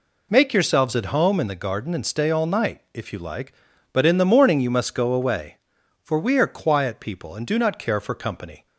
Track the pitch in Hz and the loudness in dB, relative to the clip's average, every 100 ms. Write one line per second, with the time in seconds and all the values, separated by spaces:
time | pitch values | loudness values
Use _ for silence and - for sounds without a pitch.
0 | _ _ _ 220 277 202 160 143 127 120 | _ _ _ 4 4 2 2 2 2 0
1 | 98 143 175 196 110 90 98 98 139 170 | -2 0 2 0 -2 -4 -4 -4 -4 -6
2 | - - 151 160 160 196 196 - _ - | -4 -2 -2 -2 -2 -2 -2 -6 _ -14
3 | - 98 82 85 135 _ _ _ _ 127 | -10 -10 -8 -8 -10 _ _ _ _ 2
4 | 147 180 185 240 262 147 123 123 - - | 2 4 4 6 6 4 2 0 -2 -4
5 | 120 127 127 98 76 _ _ _ _ _ | -2 0 -2 -4 -8 _ _ _ _ _
6 | _ 156 202 277 180 - 160 147 135 - | _ -2 0 2 0 0 0 2 0 -6
7 | - 92 80 92 117 226 233 - - 104 | -10 -10 -10 -10 -4 0 0 -2 -2 -2
8 | - 113 117 90 85 - _ | -2 -6 -6 -8 -12 -16 _